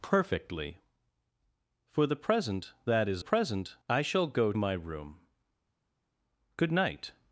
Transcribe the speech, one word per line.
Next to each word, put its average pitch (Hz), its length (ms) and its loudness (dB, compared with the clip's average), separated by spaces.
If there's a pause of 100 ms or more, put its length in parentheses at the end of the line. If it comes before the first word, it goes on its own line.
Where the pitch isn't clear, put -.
"Perfectly." 87 760 -2 (1040)
"For 151 220 2
the 143 80 0
present 139 580 -2 (120)
that 113 220 4
is 92 160 -2
present. 117 580 0 (120)
I 127 140 2
shall 180 240 0
go 113 320 2
my 101 140 0
room. 78 480 -8 (1400)
Good 165 160 2
night." 160 400 -2 (200)